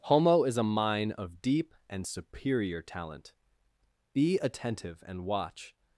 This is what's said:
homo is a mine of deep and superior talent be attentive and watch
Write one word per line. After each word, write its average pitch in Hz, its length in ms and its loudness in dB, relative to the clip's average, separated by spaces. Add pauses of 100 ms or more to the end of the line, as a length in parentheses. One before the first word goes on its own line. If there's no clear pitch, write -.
homo 160 380 6
is 123 140 2
a 117 60 2
mine 107 480 2
of 87 320 -10
deep 147 320 0 (120)
and 95 200 -8
superior 98 760 -2
talent 80 520 -12 (800)
be 165 260 2
attentive 104 680 -6
and 90 200 -8
watch 95 500 -4 (240)